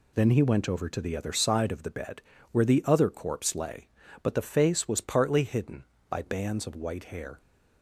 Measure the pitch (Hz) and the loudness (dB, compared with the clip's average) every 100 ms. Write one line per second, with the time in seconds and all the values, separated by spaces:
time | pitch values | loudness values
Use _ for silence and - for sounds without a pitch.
0 | _ - 110 123 139 107 95 87 85 - | _ 2 4 6 4 2 0 -4 -4 -6
1 | 85 80 78 - - 110 110 85 - - | -4 -6 -6 -2 2 2 0 -4 -8 -10
2 | - - _ - _ 117 113 127 - 151 | -12 -14 _ -20 _ 2 4 4 4 4
3 | 117 - 87 73 - 80 80 - _ _ | 4 0 -8 -4 -4 -4 -8 -10 _ _
4 | - - - - - - 156 175 - 110 | -20 -6 -2 -2 -2 2 2 0 -2 -4
5 | - 127 139 147 139 117 90 - - _ | 0 0 2 2 0 -4 -6 -14 -18 _
6 | _ 85 85 95 101 107 - 85 82 87 | _ -8 -4 -4 -4 -4 -6 -8 -8 -8
7 | - 92 69 67 _ _ _ _ | -10 -12 -12 -16 _ _ _ _